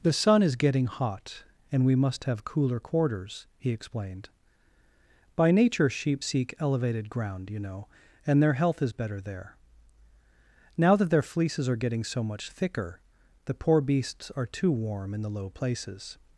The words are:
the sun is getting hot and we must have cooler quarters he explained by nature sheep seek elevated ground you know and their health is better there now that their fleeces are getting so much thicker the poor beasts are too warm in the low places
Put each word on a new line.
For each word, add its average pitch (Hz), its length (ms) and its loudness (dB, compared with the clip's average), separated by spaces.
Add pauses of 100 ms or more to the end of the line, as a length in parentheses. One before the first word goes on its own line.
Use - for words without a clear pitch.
the 165 100 2
sun 214 280 4
is 156 140 2
getting 131 320 2
hot - 560 -6 (280)
and 131 140 4
we 131 80 6
must 131 300 0
have 117 200 -4
cooler 127 360 -2
quarters 113 680 -4 (140)
he 131 100 -4
explained 101 600 -8 (1040)
by 165 160 6
nature 190 400 4
sheep - 340 -4
seek 127 380 -2
elevated 120 480 -2
ground 98 420 -6
you 104 80 -6
know 98 300 -10 (360)
and 143 160 6
their 151 120 6
health 160 280 0
is 123 120 0
better 104 280 -6
there 95 360 -12 (1200)
now 170 180 6
that 196 160 2
their 156 120 6
fleeces 156 460 -2
are 123 80 0
getting 113 280 -2
so - 180 -4
much 107 280 -8
thicker 107 500 -6 (460)
the 135 80 -4
poor 160 260 4
beasts 135 560 -2
are 127 100 -4
too - 240 0
warm 104 420 -4
in 107 100 -6
the 107 80 -6
low 98 200 -6
places - 680 -8 (180)